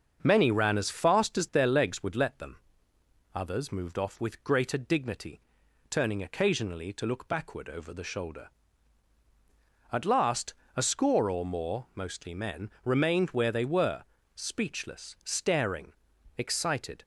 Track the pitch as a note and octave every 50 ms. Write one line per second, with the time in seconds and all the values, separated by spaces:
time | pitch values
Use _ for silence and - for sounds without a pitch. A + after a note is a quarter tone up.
0 | _ _ _ _ - C#3 G3+ A3 E3+ B2 G#2+ G#2+ G#2+ G#2+ G#2 G2+ G#2 - - -
1 | - E3 F#3 G#3+ G#3+ - - F#3+ E3+ - - D3+ C3 B2 C3 D3 C3+ F#2+ F2 -
2 | - F#2+ F2+ A#2 C3+ - _ _ C#2+ C#2 - - _ _ _ _ _ _ _ _
3 | _ _ _ _ _ _ _ F2+ F2+ E2 F2+ A#2 D3 - G2 F#2+ F2+ E2+ - G2
4 | G2 G2 - - A#2 A2 - _ _ - C#3+ C3 C3 - - C#3 B2 _ E3 D#3
5 | C3 A#2 - - - E2 C#2 - _ _ _ _ _ _ _ _ _ _ - D#3+
6 | C3+ A2 G#2 G2+ F#2 - - - F#3+ G#3 E3 - A2+ G2 F2 E2 E2 F#2 G#2 -
7 | A#2 A2+ B2 - - _ E3 D#3+ - - - - - - D2+ E2+ E2 D#2+ E2+ F2+
8 | E2+ - - G2+ F2+ E2 D#2 D2 - - _ _ _ _ _ _ _ _ _ _
9 | _ _ _ _ _ _ _ _ _ _ _ _ _ _ _ _ _ - - A#2+
10 | - F#3+ B3 C4+ E3+ A#2+ B2 - - - - _ _ _ _ - B2+ - - -
11 | C4+ C#4+ C4 F3+ A2+ G2 F#2 F2 F2 F2+ F2 E2+ E2 E2 F#2+ B2 B2+ _ _ -
12 | F#2+ F#2+ - - - F2 F2 F2+ A2 G#2 D2+ D#2 G2+ G#2+ - - _ B2 B2+ C3+
13 | D#3 D#3+ E3+ F#3 F#3 E3 - B2 A#2 A#2 A2 A#2 A#2+ C3+ D#3+ F#3 E3 A2 D2+ C2
14 | - _ _ _ _ _ _ - - - - - A3+ D#3 - - - - C2 -
15 | - - - _ _ - - - - - F3 D3+ B2 G2+ F2+ D2+ - - _ _
16 | _ _ _ _ _ - _ - B2 - - - - E3+ D3+ C3 - - - -
17 | -